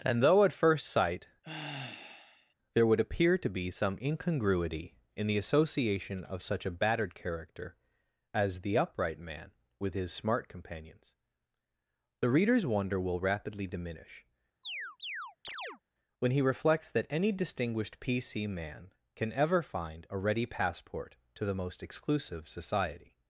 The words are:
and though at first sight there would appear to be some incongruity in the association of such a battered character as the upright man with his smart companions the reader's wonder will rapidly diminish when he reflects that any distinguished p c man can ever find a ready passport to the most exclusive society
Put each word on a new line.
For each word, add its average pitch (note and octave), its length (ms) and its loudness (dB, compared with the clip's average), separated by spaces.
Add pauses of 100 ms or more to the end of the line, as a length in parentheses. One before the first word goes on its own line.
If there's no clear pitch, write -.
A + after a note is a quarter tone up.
and A#2+ 220 4
though F#3 200 8
at F3 100 4
first D#3+ 340 4
sight F2+ 400 0 (1500)
there A#2 140 6
would A2 140 6
appear E3+ 360 2
to C3 120 -2
be F2+ 220 -2
some G2 300 0
incongruity G2 960 0 (180)
in G#2 120 -2
the G#2+ 100 2
association G#2 880 2
of F#2 180 -8
such - 220 -4
a F#2+ 60 -2
battered G#2 440 0
character E2 640 -8 (560)
as G2 280 0
the G2+ 180 2
upright F2 400 -2
man D#2+ 320 -12 (280)
with G2 160 -2
his F#2 180 -2
smart A2 340 -2
companions D#2+ 680 -16 (1040)
the B2+ 80 2
reader's G3+ 380 4
wonder G2 340 0
will F2+ 180 0
rapidly G2 480 -2
diminish F2 600 -10 (1900)
when B2+ 100 0
he C#3 100 2
reflects C#3 520 2
that A2+ 200 0
any F#3 200 2
distinguished A#2+ 680 -4
p B2 200 0
c G#2 260 -4
man E2+ 480 -8 (220)
can A2 160 -2
ever D#3+ 320 2
find E2 480 -6
a G2+ 60 -4
ready A2 280 2
passport - 680 -4 (180)
to - 100 -6
the G2 120 0
most F2+ 260 -4
exclusive F2+ 680 -4
society - 680 -4 (120)